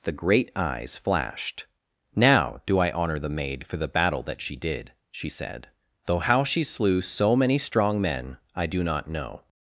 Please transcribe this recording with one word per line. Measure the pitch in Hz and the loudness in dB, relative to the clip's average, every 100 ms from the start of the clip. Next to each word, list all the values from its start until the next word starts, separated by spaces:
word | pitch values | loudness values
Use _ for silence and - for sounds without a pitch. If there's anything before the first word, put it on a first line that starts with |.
The | - | -6
great | 73 85 113 - | -4 2 2 2
eyes | 98 82 60 62 - | -2 -2 -2 -6 -6
flashed. | - 87 58 - - - - _ _ _ _ | 0 0 -2 -6 -10 -10 -18 _ _ _ _
"Now | - 127 127 69 55 | 2 6 6 2 -6
do | - 95 | 0 2
I | 87 | 2
honor | - 85 76 | 0 -2 -2
the | 76 | -2
maid | 76 69 67 | -4 -4 -6
for | - 82 | -8 -4
the | 78 | -2
battle | - 87 69 | 2 2 0
that | 62 - | -6 -8
she | - | -8
did," | 64 82 71 - _ _ | -6 -4 -4 -8 _ _
she | - 76 | -10 -8
said, | - 62 58 - _ _ _ - | -6 -8 -10 -16 _ _ _ -2
"though | 87 | 0
how | 98 123 | 2 2
she | 139 170 | 2 0
slew | 147 - 104 92 | -2 2 4 4
so | - - 104 123 | 0 2 4 4
many | 131 139 | 4 2
strong | - 113 104 104 | 0 2 2 2
men | 95 65 64 67 _ - | 0 -2 -6 -14 _ -4
I | 82 | -2
do | 92 | 0
not | 85 76 73 | 0 -2 -4
know. | 80 62 50 _ _ | -6 -6 -12 _ _